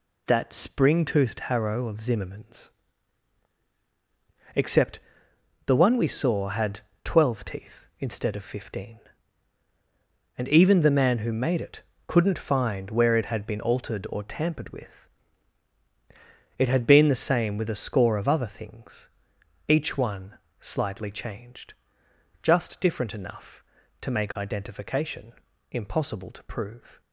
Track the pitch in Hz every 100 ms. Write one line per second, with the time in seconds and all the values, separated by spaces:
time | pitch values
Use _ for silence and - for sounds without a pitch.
0 | _ _ - 117 - - - - 135 165
1 | 160 151 123 - - 120 110 110 123 107
2 | 110 117 92 101 - - - _ _ _
3 | _ _ _ _ _ _ _ _ _ _
4 | _ _ _ _ - - 135 - 131 -
5 | _ _ _ _ _ _ - 131 190 247
6 | 160 - 131 101 98 104 107 98 _ _
7 | - 165 143 110 - - - - - _
8 | 127 - 117 104 - 104 - - 104 110
9 | _ _ _ _ _ _ _ _ _ _
10 | _ _ _ - 127 151 185 190 151 139
11 | 131 120 110 113 131 175 101 - _ _
12 | - 170 175 170 - 135 123 98 98 113
13 | 117 113 - 110 104 107 - 123 - 107
14 | 95 104 104 - 165 - 107 - - -
15 | - _ _ _ _ _ _ _ _ _
16 | _ - - _ _ - 127 131 117 143
17 | 151 131 - 127 110 104 110 104 - 139
18 | 120 104 107 156 117 - - 113 - -
19 | - _ _ _ _ _ - 156 - -
20 | 117 98 95 - _ _ - - 104 98
21 | 104 - 113 104 120 - - - _ _
22 | _ _ _ _ - 170 - - 180 -
23 | 120 107 92 - - - _ _ _ _
24 | - 117 104 - 101 104 101 101 101 135
25 | 156 - - - _ _ _ 123 104 160
26 | 147 98 90 - - - 101 117 - -
27 | _